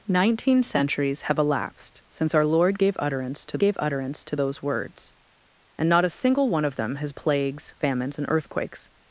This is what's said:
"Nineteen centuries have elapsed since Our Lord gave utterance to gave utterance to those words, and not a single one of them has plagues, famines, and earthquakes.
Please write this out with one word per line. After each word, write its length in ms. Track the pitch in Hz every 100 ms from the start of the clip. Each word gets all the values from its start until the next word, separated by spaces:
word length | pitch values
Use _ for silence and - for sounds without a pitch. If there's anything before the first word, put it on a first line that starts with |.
| -
"Nineteen 560 | 180 202 226 - 254
centuries 600 | 247 143 139 - 139 139
have 140 | - 147
elapsed 640 | 147 135 - - - - _
since 260 | - 160
Our 100 | 156
Lord 320 | 151 160 180 202
gave 180 | 196 190
utterance 460 | 147 135 127 139
to 120 | - 139
gave 180 | 202 202
utterance 440 | 151 139 135 143
to 120 | -
those 280 | 139 139 139
words, 500 | 143 117 98 - - _ _ _ _ _ _ -
and 120 | 165
not 160 | 170
a 40 | 175
single 400 | - 254 262 269
one 160 | 160
of 120 | 151 139
them 200 | 110 143
has 160 | 147
plagues, 640 | - 156 143 139 143 - -
famines, 400 | 143 127 131 147
and 80 | 143
earthquakes. 600 | 160 - - 117 - - _ _